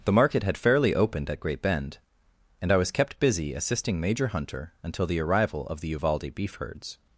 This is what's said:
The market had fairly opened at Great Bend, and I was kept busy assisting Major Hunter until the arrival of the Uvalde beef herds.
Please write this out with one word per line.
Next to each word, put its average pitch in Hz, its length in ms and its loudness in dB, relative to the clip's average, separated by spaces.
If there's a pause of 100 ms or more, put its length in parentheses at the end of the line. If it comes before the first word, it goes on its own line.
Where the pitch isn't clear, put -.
The 104 60 4
market 120 320 4
had 98 140 -2
fairly 127 380 4
opened 82 360 0
at 73 100 -6
Great 76 200 -4
Bend, 73 380 -2 (640)
and 90 100 2
I 95 60 6
was 90 140 2
kept - 280 0
busy 85 340 2
assisting 87 460 -2
Major 113 280 0
Hunter 76 560 -6
until 87 240 -2
the 85 140 0
arrival 80 460 0
of 78 140 -8
the 82 80 -6
Uvalde 76 460 -2
beef 98 220 -6
herds. - 420 -10 (180)